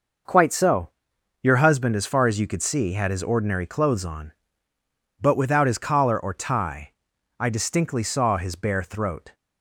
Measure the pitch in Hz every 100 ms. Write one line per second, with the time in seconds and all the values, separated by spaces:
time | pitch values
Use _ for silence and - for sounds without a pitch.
0 | _ _ - 185 160 - 185 110 87 _
1 | _ _ _ _ 127 127 156 139 123 104
2 | - 135 120 104 101 87 - 151 95 98
3 | 98 95 - 117 104 92 87 - 151 113
4 | 90 78 78 _ _ _ _ _ _ _
5 | _ _ 139 127 131 147 135 107 - 147
6 | 131 110 98 - - 123 87 71 73 _
7 | _ _ _ _ 120 110 - 170 165 127
8 | 107 143 120 95 92 85 107 98 90 104
9 | 104 76 - _ _ _